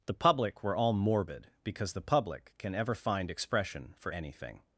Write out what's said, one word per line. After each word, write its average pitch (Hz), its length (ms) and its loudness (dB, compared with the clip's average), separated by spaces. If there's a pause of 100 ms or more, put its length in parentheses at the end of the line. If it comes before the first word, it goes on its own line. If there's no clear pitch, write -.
The - 60 -4
public 131 500 2
were 98 120 0
all 117 180 4
morbid, 101 540 2 (160)
because 104 300 -6
the 95 80 -6
public 101 560 0
can 98 160 -6
ever 110 220 -2
find 98 340 -2
expression 85 680 -4
for - 140 -8
anything. 67 520 -10 (160)